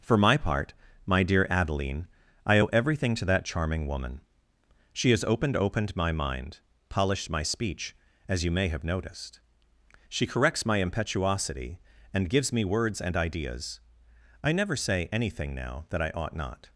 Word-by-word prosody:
For 115 - +4
my 105 +4 +8
part, 75 - -2 0.3
my 95 0 +5
dear 95 +1 +4
Adeline, 75 -3 -1 0.4
I 105 0 +7
owe 105 - +5
everything 125 +1 +3
to 105 - -4
that 95 +1 +3
charming 80 -2 -2
woman; 65 -3 -6 0.7
she 130 - +3
has 115 - +5
opened 125 +5 +1
opened 100 +1 0
my 85 -2 0
mind, 70 -5 -4 0.3
polished 95 0 0
my 80 -2 -2
speech, 75 - -3 0.3
as 95 -3 -1
you 85 - 0
may 95 +3 +2
have 80 +1 -4
noticed; 90 -1 -7 0.7
she - - 0
corrects - - +2
my 105 -3 +3
impetuosity, 95 - -2 0.3
and 95 -2 0
gives 140 0 +3
me 115 -2 +2
words 105 +2 0
and 90 -1 -2
ideas. 80 -8 -4 0.6
I 145 - +3
never 185 -2 +1
say 90 -8 0
anything 105 - -3
now 65 +4 -9
that 90 -2 -1
I 80 - -2
ought 85 -2 -6
not. 75 -6 -8
95 Hz, 165 wpm, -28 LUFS, 80-105 Hz, 0.7 s, my